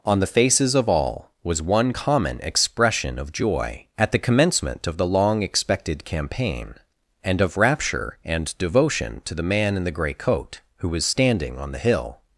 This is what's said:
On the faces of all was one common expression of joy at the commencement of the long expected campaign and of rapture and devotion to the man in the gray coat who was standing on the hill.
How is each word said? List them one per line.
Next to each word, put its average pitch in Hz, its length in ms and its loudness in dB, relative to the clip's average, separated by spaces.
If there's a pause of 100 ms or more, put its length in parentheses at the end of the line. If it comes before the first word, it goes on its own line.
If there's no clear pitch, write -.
On 101 160 2
the 95 140 0
faces 123 400 4
of 123 160 2
all 73 420 0 (120)
was 82 180 -2
one 110 320 2
common 113 480 0
expression - 800 0
of 69 140 -8
joy 64 540 -2 (100)
at 107 160 2
the 170 120 0
commencement 123 640 2
of 82 100 -4
the 90 100 0
long 101 360 2
expected - 640 -2
campaign 71 720 -4 (460)
and 92 200 0
of 92 160 2
rapture 104 680 0
and 82 340 -4
devotion 92 680 0
to - 100 -8
the 80 80 -4
man 101 320 0
in 92 80 -2
the 90 80 -2
gray 76 220 -2
coat - 480 -2 (160)
who 95 100 -4
was 82 180 -2
standing 85 540 0
on 69 140 -8
the 64 60 -8
hill. 73 420 -2 (160)